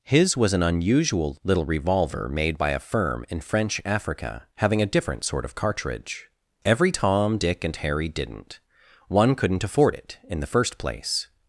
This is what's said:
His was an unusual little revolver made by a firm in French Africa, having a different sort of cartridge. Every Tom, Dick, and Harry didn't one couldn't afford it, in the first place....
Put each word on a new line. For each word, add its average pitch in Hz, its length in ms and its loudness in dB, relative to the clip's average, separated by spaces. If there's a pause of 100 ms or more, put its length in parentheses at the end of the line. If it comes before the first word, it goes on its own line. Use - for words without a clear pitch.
His 170 320 4
was 107 180 2
an 90 100 2
unusual 85 800 0
little 90 220 2
revolver 78 640 0
made 78 300 -2
by 73 140 0
a 67 80 -2
firm 65 500 -4
in 82 120 -6
French 107 440 -2
Africa, - 680 -6
having 107 260 0
a 104 40 2
different 92 380 -2
sort 62 220 -4
of - 100 -12
cartridge. - 720 -6 (380)
Every 131 260 4
Tom, 104 500 2
Dick, 90 280 0
and 82 120 -4
Harry 78 320 -2
didn't 60 500 -10 (500)
one 110 260 4
couldn't 92 280 0
afford 110 320 2
it, - 260 -16 (100)
in 80 120 -4
the 71 60 -4
first - 320 0
place.... - 500 -6 (200)